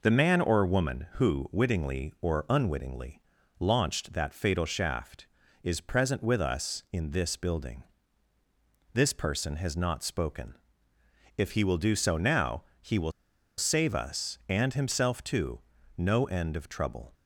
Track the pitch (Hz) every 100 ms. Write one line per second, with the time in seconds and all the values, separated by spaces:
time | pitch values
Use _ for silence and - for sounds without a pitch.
0 | 110 120 165 180 - 107 92 95 78 64
1 | 78 - 120 69 65 90 127 90 71 65
2 | 67 - 87 78 - 139 113 71 65 62
3 | 64 - _ _ _ _ 92 120 80 -
4 | - 87 73 - 107 87 80 - 85 60
5 | - - - _ _ _ 87 82 - 127
6 | 135 139 110 120 71 64 - - _ 90
7 | 80 85 85 - 87 82 65 67 - _
8 | _ _ _ _ _ _ _ _ _ 113
9 | 143 - 78 69 78 73 87 80 87 73
10 | - - 80 - 62 - _ _ _ _
11 | _ _ - - 98 110 98 87 107 104
12 | - 82 104 151 65 58 _ _ - 110
13 | 80 - _ _ _ - - 156 160 78
14 | 65 - - - - 101 131 143 135 -
15 | 123 120 - 123 67 57 _ _ - -
16 | 90 113 139 92 80 78 - - 71 58
17 | 60 _